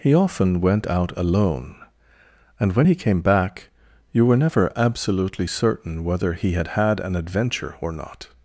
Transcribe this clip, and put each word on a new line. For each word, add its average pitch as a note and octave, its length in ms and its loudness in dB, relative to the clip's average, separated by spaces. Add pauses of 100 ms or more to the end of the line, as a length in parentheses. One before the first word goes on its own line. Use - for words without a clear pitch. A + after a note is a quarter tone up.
He C#3 140 4
often F#2+ 460 2
went G2 260 2
out F2 280 0
alone, F2 640 0 (800)
and G2 160 0
when B2+ 120 4
he F#3 100 4
came F#2+ 260 0
back F#2 480 0 (440)
you A#2 120 4
were B2 120 4
never B2+ 400 2
absolutely F#2+ 720 -2
certain E2 580 -4
whether F2 300 -2
he F2+ 180 -2
had E2+ 160 -2
had G#2+ 320 0
an F#2 160 -4
adventure F#2 640 -4
or E2 120 -6
not. - 360 -14 (160)